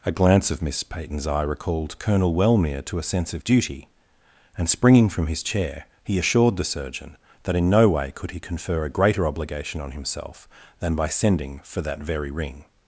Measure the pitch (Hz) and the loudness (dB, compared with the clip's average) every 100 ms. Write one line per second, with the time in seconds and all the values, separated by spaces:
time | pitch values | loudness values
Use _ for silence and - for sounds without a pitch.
0 | 87 85 92 95 - 78 76 - - 80 | -4 4 6 6 4 -4 -4 -6 -8 -10
1 | 78 73 73 73 73 73 - 80 78 - | -8 -6 -4 -2 -2 -4 -4 -4 -6 -6
2 | - 101 90 82 104 117 80 69 - 85 | 0 2 2 2 4 4 2 -4 -6 -6
3 | - 92 85 80 107 123 104 69 - _ | -4 -4 -4 -6 2 2 2 -10 -16 _
4 | _ _ _ _ _ - 82 - 127 127 | _ _ _ _ _ -4 -4 4 8 8
5 | 110 - 80 80 - 107 80 69 - _ | 6 2 -2 -2 -4 -4 -4 -6 -18 _
6 | - - 85 117 120 92 - 78 67 - | -4 -2 2 4 4 2 -6 -6 -8 -10
7 | 71 - _ _ - 87 87 104 113 76 | -16 -20 _ _ -2 2 4 6 6 4
8 | 71 - 87 85 - 82 - 82 76 95 | -2 -8 -10 -10 -8 -8 -4 -4 -2 2
9 | 98 101 80 73 73 73 71 80 71 69 | 2 2 -2 -2 -8 -8 -8 -8 -10 -10
10 | 69 - 69 - - - - _ 85 80 | -10 -10 -12 -18 -20 -20 -20 _ -4 -2
11 | 76 - 110 85 69 69 - - 76 76 | -2 0 2 2 -2 -12 -10 -6 -6 -6
12 | 76 78 71 73 73 69 - _ | -6 -4 -4 -6 -8 -10 -20 _